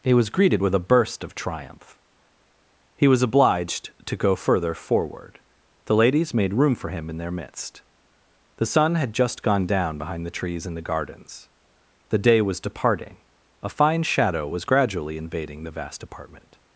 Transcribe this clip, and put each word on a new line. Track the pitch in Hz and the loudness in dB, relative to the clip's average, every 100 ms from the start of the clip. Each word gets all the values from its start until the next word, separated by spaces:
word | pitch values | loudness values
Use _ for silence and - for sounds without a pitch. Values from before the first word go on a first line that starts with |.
He | 131 | 4
was | 123 110 | 4 4
greeted | - 190 101 | 2 4 4
with | 98 | 2
a | 92 90 | 0 4
burst | 127 110 - | 4 4 -6
of | 80 | -12
triumph. | - 92 80 69 - - _ _ _ _ _ _ _ _ _ _ _ | -8 -8 -8 -12 -18 -20 _ _ _ _ _ _ _ _ _ _ _
He | 139 | 4
was | 127 | 4
obliged | 120 131 127 90 87 - - _ - | 4 4 4 2 -4 -8 -12 _ -10
to | 101 | 0
go | 101 | 0
further | 95 - 107 85 | 2 2 0 0
forward; | 82 - 113 80 - 50 - _ _ _ _ - | -6 -2 -2 0 -8 -16 -20 _ _ _ _ 0
the | 107 | 4
ladies | 117 147 165 | 4 2 0
made | 117 95 | 0 0
room | 104 147 123 | 2 2 0
for | 82 | -4
him | 82 80 | -6 -6
in | 80 | -6
their | 85 | -6
midst. | 87 76 - - - _ _ _ _ _ _ _ _ | -6 -10 -14 -16 -16 _ _ _ _ _ _ _ _
The | 113 | 0
sun | 156 156 | 2 2
had | 170 131 | 0 -2
just | 104 123 - | 0 -2 0
gone | 113 101 90 | 0 0 2
down | 98 85 78 | 0 0 -4
behind | 80 85 | -8 -6
the | 85 - | -8 -6
trees | 87 85 80 | -6 -6 -6
in | |
the | 82 82 | -8 -4
gardens, | 80 73 - - - - _ _ _ _ _ _ | -4 -4 -12 -18 -20 -20 _ _ _ _ _ _
the | 107 | 2
day | 120 113 | 4 4
was | 101 90 | 2 -2
departing, | - - 123 95 - - _ _ _ _ | -6 -2 0 0 -6 -18 _ _ _ _
a | 104 | -12
fine | - 151 165 | 2 2 2
shadow | 160 - 107 85 73 | 0 2 2 0 -4
was | 87 | -6
gradually | - 135 127 92 76 78 | 2 2 2 -2 -6 -8
invading | 82 82 73 73 | -6 -6 -8 -10
the | 80 | -10
vast | 78 71 - | -10 -12 -12
apartment. | - - - 78 _ _ _ | -16 -16 -18 -20 _ _ _